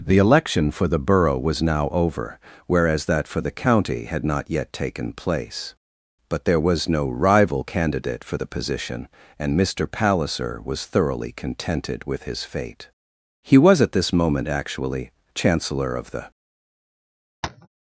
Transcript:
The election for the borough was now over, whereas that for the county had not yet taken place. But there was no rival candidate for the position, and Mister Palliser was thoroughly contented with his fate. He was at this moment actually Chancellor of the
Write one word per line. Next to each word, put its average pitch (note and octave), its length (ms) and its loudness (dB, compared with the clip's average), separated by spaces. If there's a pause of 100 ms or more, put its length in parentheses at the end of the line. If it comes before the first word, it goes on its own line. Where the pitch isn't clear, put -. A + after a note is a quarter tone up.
The F#2+ 140 4
election G2 540 4
for F2+ 160 -2
the E2 100 0
borough D#2 400 2
was D2 240 -2
now D2+ 280 0
over, D#2 500 -2 (260)
whereas E2+ 400 2
that D#2 220 0
for - 120 -4
the - 120 -4
county D#2+ 540 0
had C2 200 -6
not C#2+ 240 -2
yet D2+ 240 -4
taken A#1+ 400 -6
place. - 640 -6 (520)
But - 180 -6
there E2+ 140 4
was E2 300 0
no D2+ 180 0
rival D2 580 2
candidate C2+ 600 -4
for - 140 -8
the C#2 100 -6
position, C2 640 -8 (300)
and D2 180 0
Mister F#2 300 0
Palliser C#2 760 -2
was C2 220 -6
thoroughly B1+ 480 -2
contented C#2 720 -6
with C2+ 180 -6
his - 200 -8
fate. - 460 -10 (520)
He - 140 6
was E3 240 8
at A#2 140 2
this F#2 180 0
moment D#2 360 2
actually C2 640 -6 (220)
Chancellor C#2 640 0
of B1 160 -10
the A#1+ 160 -10 (1700)